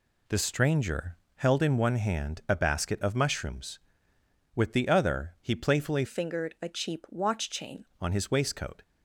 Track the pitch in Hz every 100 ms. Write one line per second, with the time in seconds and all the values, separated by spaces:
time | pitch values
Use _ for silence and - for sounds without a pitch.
0 | _ _ _ 104 - - 131 160 101 71
1 | 87 - _ _ 135 139 156 127 117 123
2 | 104 82 71 - - 95 82 73 - 104
3 | 101 117 143 - 71 67 - - _ _
4 | _ _ _ _ _ - 110 127 - 180
5 | 107 67 82 - - 117 - 147 147 143
6 | 127 - 170 165 160 - 170 - - 165
7 | - 170 202 220 - - - 175 - _
8 | 92 101 - 135 139 - - - _ _